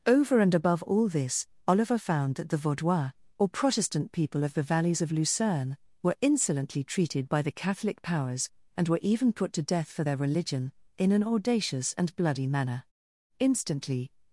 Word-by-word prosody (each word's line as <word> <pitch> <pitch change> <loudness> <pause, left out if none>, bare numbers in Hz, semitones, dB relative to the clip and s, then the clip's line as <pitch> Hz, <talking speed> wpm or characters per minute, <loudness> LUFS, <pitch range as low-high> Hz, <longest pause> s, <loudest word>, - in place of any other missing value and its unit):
Over 260 0 +6
and 185 -4 +5
above 175 -1 +2
all 210 +5 +2
this, 145 -9 -1 0.2
Oliver 225 +6 +4
found 145 -10 -1
that 170 +2 -8
the 165 - +1
Vaudois, 150 -1 0 0.3
or 200 -1 +4
Protestant 195 - 0
people 150 -3 -1
of 145 -1 -2
the 160 - 0
valleys 165 +3 +1
of 165 -2 -1
Lucerne, 155 - 0 0.2
were 180 0 +1
insolently 160 - +2
treated 140 -6 -2
by 150 -1 +2
the 145 0 -2
Catholic 195 +4 -4
powers, 130 -7 -2 0.3
and 175 -2 +1
were 165 0 +3
even 230 +4 +3
put 190 -3 -4
to 165 - -1
death 165 0 -1
for 165 - -4
their 145 -2 0
religion, 140 -2 -2 0.3
in 190 +1 +3
an 205 +1 +5
audacious 215 - 0
and 175 -1 -2
bloody 145 -7 0
manner. 135 -2 -2 0.5
Instantly 140 - 0
165 Hz, 170 wpm, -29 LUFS, 140-195 Hz, 0.5 s, Over